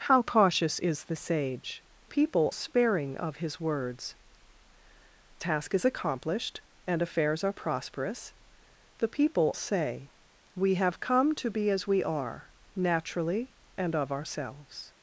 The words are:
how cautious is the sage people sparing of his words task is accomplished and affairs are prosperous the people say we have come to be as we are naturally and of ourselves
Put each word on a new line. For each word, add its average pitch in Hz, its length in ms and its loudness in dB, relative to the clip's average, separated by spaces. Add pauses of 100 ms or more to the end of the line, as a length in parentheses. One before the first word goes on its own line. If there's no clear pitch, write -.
how 262 180 6
cautious 185 560 4
is 160 260 -2
the 165 100 -4
sage 139 680 -4 (220)
people 233 440 2
sparing 196 680 0
of 160 200 -4
his 160 220 -6
words 139 560 -4 (1200)
task 156 360 -2
is 190 120 2
accomplished 165 760 -2 (240)
and 170 160 0
affairs 160 420 0
are 196 80 0
prosperous 143 840 -6 (640)
the 226 100 0
people 214 460 2
say 139 560 -2 (460)
we 190 200 2
have 180 240 0
come 269 360 2
to 240 140 -4
be 208 200 0
as 196 180 0
we 196 140 4
are 139 500 -4 (220)
naturally 175 760 0 (260)
and 170 160 -2
of 143 180 0
ourselves 139 800 -8 (100)